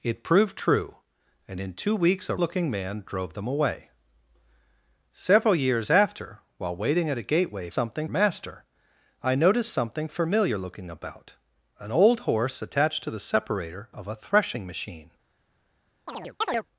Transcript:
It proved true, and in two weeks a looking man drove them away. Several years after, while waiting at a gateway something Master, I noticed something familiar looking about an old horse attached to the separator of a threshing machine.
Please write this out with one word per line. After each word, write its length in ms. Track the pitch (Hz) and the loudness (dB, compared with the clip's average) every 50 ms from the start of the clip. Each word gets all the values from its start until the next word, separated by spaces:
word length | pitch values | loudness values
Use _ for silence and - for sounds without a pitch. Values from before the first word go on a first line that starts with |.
| - | -2
It 200 | 117 113 - _ | -4 -4 -4 _
proved 340 | - 165 190 220 202 - | 4 6 6 6 4 -2
true, 380 | - - - 143 104 82 76 - - _ _ _ _ _ _ _ _ _ | -4 2 4 4 4 2 -4 -12 -20 _ _ _ _ _ _ _ _ _
and 120 | - 98 90 | -10 -8 -6
in 140 | 98 95 90 | -6 -6 -8
two 220 | - - 202 220 | -2 0 0 2
weeks 320 | 202 170 170 190 185 - - | 4 4 2 2 2 -2 -4
a 60 | 107 - | 0 0
looking 320 | 175 - - 180 175 151 | 0 0 0 -2 0 0
man 320 | 107 98 92 92 101 107 98 | 0 -2 -2 -4 -6 -6 -8
drove 280 | - - 92 92 87 - | -6 -4 -4 -4 -4 -6
them 140 | 104 101 120 | -6 -4 -4
away. 420 | 139 147 151 113 82 73 - _ _ _ _ _ _ _ _ _ _ _ _ _ _ _ _ _ _ _ _ _ _ _ _ _ | 0 0 0 0 0 -4 -10 _ _ _ _ _ _ _ _ _ _ _ _ _ _ _ _ _ _ _ _ _ _ _ _ _
Several 420 | _ - - - 190 220 - 233 185 | _ -8 2 4 4 6 6 4 2
years 360 | 156 135 131 123 113 110 - | 4 2 2 2 0 2 4
after, 500 | 151 190 208 190 - - - - 107 - _ _ _ _ | 4 4 4 4 0 -12 -14 -14 -14 -20 _ _ _ _
while 180 | 95 87 90 | -4 -4 -4
waiting 340 | 87 104 123 156 175 165 156 | -2 -2 0 0 0 0 -2
at 80 | 139 120 | -2 -4
a 40 | |
gateway 480 | 104 - 147 170 185 113 101 98 87 85 | -2 0 0 0 0 -2 -4 -8 -6 -2
something 380 | - - 120 110 _ 151 156 147 | -2 -2 -2 -2 _ -6 -6 -4
Master, 560 | 110 160 208 196 - - - - 78 - _ _ _ _ _ _ _ _ _ _ _ _ - | 0 0 0 0 0 -4 -12 -12 -14 -14 _ _ _ _ _ _ _ _ _ _ _ _ -2
I 120 | 127 131 | 0 2
noticed 360 | 135 160 185 208 240 226 - | 4 4 4 4 4 0 0
something 380 | - - 120 110 _ 151 156 151 | -2 -2 -2 -2 _ -6 -6 -6
familiar 480 | - - 165 165 185 220 208 147 110 | -2 -2 -2 0 2 2 2 2 0
looking 320 | 98 92 90 - - 92 87 | -2 -2 -6 -8 -10 -10 -10
about 460 | 82 - - 80 - - _ - - _ _ _ _ _ _ _ _ | -10 -10 -10 -12 -12 -14 _ -20 -20 _ _ _ _ _ _ _ _
an 140 | _ 104 104 | _ -8 -2
old 300 | 113 156 190 226 240 226 | 2 6 6 6 4 2
horse 400 | - 160 120 110 117 127 - - | 0 0 0 2 0 0 -2 -6
attached 420 | 110 - - 143 147 160 - - - | -8 -2 0 2 2 2 0 -4 -6
to 80 | 151 | -6
the 80 | 110 104 | -6 -6
separator 680 | - - - 220 - - 113 98 85 82 82 95 117 _ | -4 0 0 -2 0 0 -4 -4 -2 -6 -8 -12 -14 _
of 160 | - - 92 | -14 -12 -10
a 80 | 98 110 | -10 -10
threshing 500 | - - - - 208 196 - - 120 95 | -10 -4 2 2 2 4 2 -6 -6 -6
machine. 460 | 92 90 - - 107 90 80 78 78 _ _ _ _ _ _ _ _ _ _ _ _ _ _ _ _ _ _ _ - 480 - 156 147 98 _ 453 403 269 233 - _ _ | -6 -8 -8 -10 -10 -12 -14 -18 -20 _ _ _ _ _ _ _ _ _ _ _ _ _ _ _ _ _ _ _ -12 -12 -10 -10 -12 -6 _ -2 0 0 -2 -4 _ _